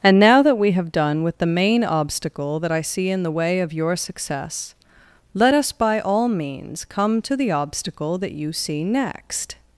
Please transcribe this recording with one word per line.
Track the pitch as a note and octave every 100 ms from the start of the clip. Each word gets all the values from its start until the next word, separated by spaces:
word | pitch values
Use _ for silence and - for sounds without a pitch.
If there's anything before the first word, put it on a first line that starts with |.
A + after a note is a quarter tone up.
And | G3 G3
now | G#3 C4
that | C#4+ A#3
we | G#3
have | F#3 E3+
done | E3 D3 D#3
with | E3 -
the |
main | E3+ E3+ G3 A#3
obstacle | A3+ D#3+ D3 - D#3 - C#3+ D#3
that | E3
I | D#3+
see | D#3 - F#3
in | F#3+
the | E3+
way | D#3+ E3 F#3
of | E3+
your | D#3 D#3+
success, | F3 - - - C#3+ C#3+ - - _ _ _ _ _ _
let | F#3+ B3
us | D4 C4+
by | - A3 G#3+
all | - G3+ A#3+
means | G3 C#3+ C3+ - -
come | - - G#3 A3+
to | -
the | C4+ C4
obstacle | D3 D3 - - - D3+ F3+
that | F#3+
you | D3+ D3+
see | E3 - D3+
next! | F3 C4 A#3+ - _ - - - _